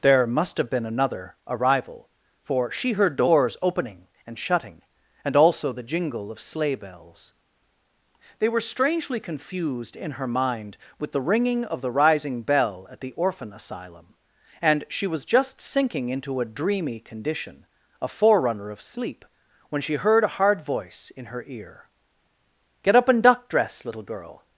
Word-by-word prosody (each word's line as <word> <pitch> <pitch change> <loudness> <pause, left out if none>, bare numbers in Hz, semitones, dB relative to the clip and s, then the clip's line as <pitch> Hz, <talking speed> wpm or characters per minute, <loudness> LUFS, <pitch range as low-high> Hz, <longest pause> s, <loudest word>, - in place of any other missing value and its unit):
There 135 -2 +6
must 150 +10 +1
have - - -1
been 125 -2 -2
another 115 -5 -3
arrival, 125 +1 -1 0.3
for 125 -2 -2
she 250 -2 -1
heard 195 -9 +2
doors 145 -8 +4
opening 120 - -3 0.2
and 115 -1 -12
shutting, 175 +5 -2 0.4
and - - -3
also 155 -3 +5
the 125 - -10
jingle 135 -6 -4
of 110 - -9
sleigh 150 -4 +1
bells. 85 -4 -12 1.0
They 220 - +2
were 230 0 0
strangely 265 +3 +1
confused 150 - -6
in 150 - -8
her 130 -1 -6
mind 120 -5 -3 0.2
with 150 - -5
the 140 - -2
ringing 240 - +1
of 170 - -7
the 130 -2 -4
rising 145 -3 +3
bell 105 -9 0
at - - -18
the 130 -1 -9
orphan 175 - -3
asylum, 90 -5 -5 0.5
and 155 -3 +3
she 200 - +1
was 160 -6 -3
just 260 +2 +3
sinking 260 - +4
into 135 0 -5
a 120 - 0
dreamy 145 - -3
condition, 115 +8 -7 0.3
a - - -2
forerunner 125 - +2
of 105 - -13
sleep, - - -1 0.4
when 145 -1 -3
she 150 +2 -1
heard 215 +7 +4
a 210 - +3
hard 200 -3 +2
voice 145 -2 -3
in 125 -2 -13
her 125 +1 -9
ear. 120 -5 -14 0.9
"Get 200 - +4
up 245 +1 +7
and 240 -3 +5
duck' 245 0 +6
dress, - - +1
little 115 -2 -9
girl." - - -13
140 Hz, 165 wpm, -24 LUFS, 120-190 Hz, 1.0 s, up